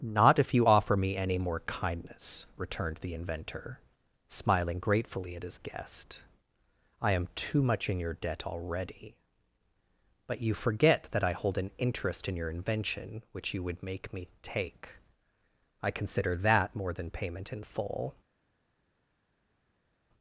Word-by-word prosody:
"Not 110 +6 +7
if 140 - +3
you 120 -4 +6
offer 105 -2 +7
me 95 0 0
any 95 -1 0
more 90 -3 -2
kindness," 85 -2 0
returned 80 -1 -5
the 90 -2 -7
inventor, 80 -1 -8 0.5
smiling 90 -2 +3
gratefully 95 -3 -1
at 85 - -11
his 90 - +2
guest. - - -3 0.8
"I 105 - +3
am 90 -2 +1
too 145 - +2
much 115 -6 +1
in 95 -3 0
your 85 -1 -3
debt - - -6
already." 85 +2 -7 1.1
"But - - -5
you 110 -2 0
forget 120 +9 +4
that 100 - +1
I 90 - +2
hold 95 +2 -2
an 95 +1 -4
interest 125 -5 +1
in 95 - -3
your 85 -1 -4
invention, 110 +5 -3
which - - -3
you 100 - -4
would 90 0 -6
make 95 0 -8
me 90 -2 -9
take. - - -6 0.8
I - - +1
consider 90 - +2
that 105 +2 +4
more 95 -4 -3
than 85 -2 -8
payment 95 0 -5
in 105 - -8
full." - - -5
95 Hz, 145 wpm, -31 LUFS, 90-105 Hz, 1.1 s, Not